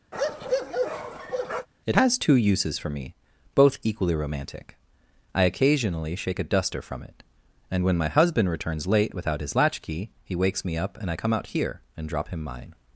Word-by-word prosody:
It -, -, 0 dB
has 255 Hz, -1 st, +6 dB
two 145 Hz, -, +5 dB
uses 105 Hz, -6 st, +3 dB
for -, -, -5 dB
me, 70 Hz, -3 st, -8 dB, 0.4 s
both 140 Hz, 0 st, +7 dB
equally 105 Hz, -6 st, 0 dB
romantic; 75 Hz, -2 st, -6 dB, 0.6 s
I 95 Hz, -, +4 dB
occasionally 90 Hz, -, +2 dB
shake 95 Hz, -2 st, -3 dB
a -, -, -5 dB
duster -, -, +1 dB
from -, -, -10 dB
it, -, -, -19 dB, 0.5 s
and 90 Hz, -1 st, 0 dB
when 95 Hz, -2 st, +3 dB
my 80 Hz, -2 st, +1 dB
husband 150 Hz, -, +4 dB
returns 80 Hz, -2 st, -3 dB
late 105 Hz, +2 st, +2 dB
without 80 Hz, -5 st, -2 dB
his 75 Hz, -2 st, -5 dB
latchkey 85 Hz, +7 st, 0 dB
he 95 Hz, -, -5 dB
wakes 95 Hz, +2 st, 0 dB
me 85 Hz, -3 st, -2 dB
up 95 Hz, +4 st, -4 dB
and 95 Hz, -, -6 dB
I 85 Hz, -, -1 dB
come 110 Hz, +7 st, 0 dB
out 110 Hz, -, -5 dB
here -, -, -2 dB
and 80 Hz, -1 st, -7 dB
drop 75 Hz, -1 st, -3 dB
him 80 Hz, -3 st, -6 dB
mine." 65 Hz, -4 st, -10 dB
90 Hz, 175 wpm, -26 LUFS, 80-110 Hz, 0.6 s, both